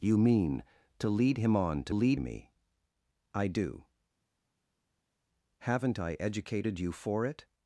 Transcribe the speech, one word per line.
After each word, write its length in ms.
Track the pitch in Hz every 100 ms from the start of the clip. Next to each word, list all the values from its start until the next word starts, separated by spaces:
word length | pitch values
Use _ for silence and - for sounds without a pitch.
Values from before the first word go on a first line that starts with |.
"You 160 | 101 107
mean, 460 | 117 113 82 64 - _ _ _
to 100 | 110
lead 280 | 104 127 135
him 180 | 113
on 300 | 107 87 76
to 80 | -
lead 280 | 104 123 139
me?" 340 | 62 55 - _ _ _ _ _ _ _ _
"I 140 | 101 101
do. 360 | 98 85 - - _ _ _ _ _ _ _ _ _ _ _ _ _ _ _ _ _
Haven't 400 | - 123 131 107
I 180 | 85 80
educated 600 | 104 104 - 107 107 90
you 120 | 87
for 340 | 85 107 104
it?" 220 | 123 156 - _